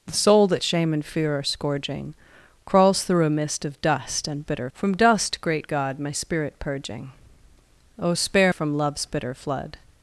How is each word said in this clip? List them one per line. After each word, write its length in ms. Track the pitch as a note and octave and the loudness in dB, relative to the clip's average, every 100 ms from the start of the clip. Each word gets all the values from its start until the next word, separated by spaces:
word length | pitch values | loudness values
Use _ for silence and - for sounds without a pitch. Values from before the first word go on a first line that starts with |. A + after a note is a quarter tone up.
| - | -6
The 60 | |
soul 340 | - - G#3+ G3+ | 0 6 6 6
that 160 | E3+ | 2
shame 300 | - E3+ E3 | 0 0 0
and 120 | D3+ | 0
fear 320 | D3 E3 D#3 C#3+ | -4 -4 -2 -2
are 60 | |
scourging 720 | C#3 - D3 C#3+ C#3 C#3 C#3 - _ _ _ _ | -4 -4 -4 -4 -6 -8 -10 -14 _ _ _ _
Crawls 380 | - G3 F#3+ F#3+ | 2 6 6 4
through 220 | - F3 | 0 2
a 40 | D#3 | 2
mist 360 | D3+ D3+ - | 2 -2 -4
of 160 | D#3 C#3 | -8 -2
dust 460 | D#3+ C3+ - - - | 0 0 -2 -6 -6
and 180 | D3 | -8
bitter. 260 | D3+ D3 B2+ | -6 -6 -6
From 240 | - G3 F3+ | -4 -2 4
dust, 440 | A#3 G#3 - - | 4 4 0 -4
great 260 | F3 D#3 - | -2 -4 -2
God, 320 | D3 C3+ C3+ | -2 -2 -4
my 140 | C#3+ | -6
spirit 420 | D3+ - E3 D3 _ | -6 -4 -2 -4 _
purging. 520 | D#3 C#3 - - C3+ - - _ _ _ _ _ _ - | -6 -6 -8 -12 -14 -18 -20 _ _ _ _ _ _ -4
Oh, 160 | F3 | -2
spare 380 | E3+ - G3 F#3 | -2 0 4 4
from 280 | - D3+ D3 | 2 -2 0
love's 300 | D3 D3 - | -2 -4 -8
bitter 260 | D3+ B2 | -6 -6
flood 460 | C3 - C3+ - - - _ | -8 -6 -6 -6 -14 -20 _